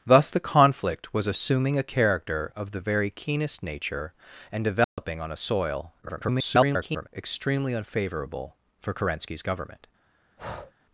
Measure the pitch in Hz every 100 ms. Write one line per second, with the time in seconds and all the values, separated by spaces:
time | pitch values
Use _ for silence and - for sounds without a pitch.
0 | - 131 151 170 - 151 139 - 95 82
1 | - 107 101 - - 131 135 143 - 131
2 | 110 90 - 80 78 - 101 101 98 104
3 | 104 - - 147 151 - 85 73 - 71
4 | 78 _ - - - 107 110 98 117 -
5 | - 80 80 78 - 107 82 71 - _
6 | - - - 127 - 127 135 143 - 156
7 | - - - - 139 139 135 117 104 110
8 | 98 82 73 65 69 _ _ _ - -
9 | 95 80 - 80 - 92 78 - - _
10 | _ _ _ _ - - - _ _